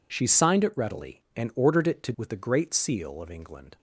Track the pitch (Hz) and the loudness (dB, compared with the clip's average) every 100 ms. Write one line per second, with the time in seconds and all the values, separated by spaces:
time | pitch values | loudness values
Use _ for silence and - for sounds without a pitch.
0 | _ - 123 - 160 196 202 - 110 85 | _ -4 2 4 6 4 2 0 -4 -6
1 | 69 - _ - 117 127 135 165 160 170 | -12 -16 _ -8 -6 2 4 4 2 -2
2 | - 120 113 101 117 131 - - - 110 | -6 -8 -8 -8 0 0 0 -4 -2 -4
3 | 73 73 85 82 82 71 67 - | -6 -10 -12 -12 -14 -16 -18 -20